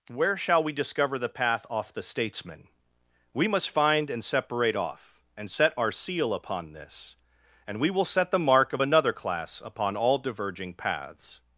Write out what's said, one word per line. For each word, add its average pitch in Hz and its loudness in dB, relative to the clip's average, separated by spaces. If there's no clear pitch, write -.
Where 160 0
shall 175 4
we 156 -2
discover 143 0
the 120 -2
path 117 0
off 110 -4
the 107 -6
Statesman? 98 -6
We 151 2
must 202 0
find 151 2
and 117 -4
separate 120 0
off, - -6
and 107 -10
set 156 4
our 113 0
seal 156 -2
upon 87 -6
this, - -14
and 107 -6
we 147 2
will 190 0
set 180 0
the 185 2
mark 131 4
of 135 -2
another 139 4
class 85 -6
upon 104 -2
all 123 2
diverging 98 -6
paths. 76 -8